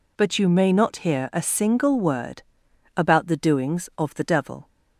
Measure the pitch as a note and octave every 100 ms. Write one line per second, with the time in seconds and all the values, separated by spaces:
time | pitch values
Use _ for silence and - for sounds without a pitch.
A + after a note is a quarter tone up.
0 | _ - G3+ - F#3+ F3 F#3+ F#3 A3+ -
1 | F3 C#3 C3 E3+ - - G#3+ A#3+ C#4+ C4
2 | F3 B2+ - - _ _ _ _ _ -
3 | E3 D#3+ F3 D#3 D#3+ C#3+ C3 F3 - -
4 | D#3 - D3+ D#3+ - C#3 - _ _